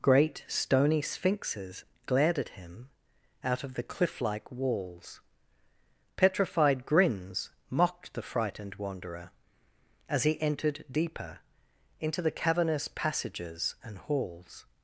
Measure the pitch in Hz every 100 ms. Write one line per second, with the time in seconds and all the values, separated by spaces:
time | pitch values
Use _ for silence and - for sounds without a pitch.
0 | - 131 156 - - - - 131 147 156
1 | 143 - 185 202 - 107 95 92 - _
2 | - 127 156 160 120 - 87 92 131 _
3 | _ _ _ _ 131 123 135 123 - -
4 | 175 - 117 107 - 123 131 110 92 87
5 | - - _ _ _ _ _ _ _ _
6 | _ - 185 185 190 - 147 135 - 160
7 | 185 98 92 90 - _ _ 131 175 -
8 | - - - 120 110 - 101 98 98 95
9 | 90 85 87 _ _ _ _ _ _ _
10 | - 143 151 156 151 147 151 143 - 139
11 | 165 - 82 87 _ _ _ _ _ _
12 | 156 170 165 - 165 165 165 151 - -
13 | 156 - 107 - 85 82 - - 113 98
14 | - 147 101 85 90 - - _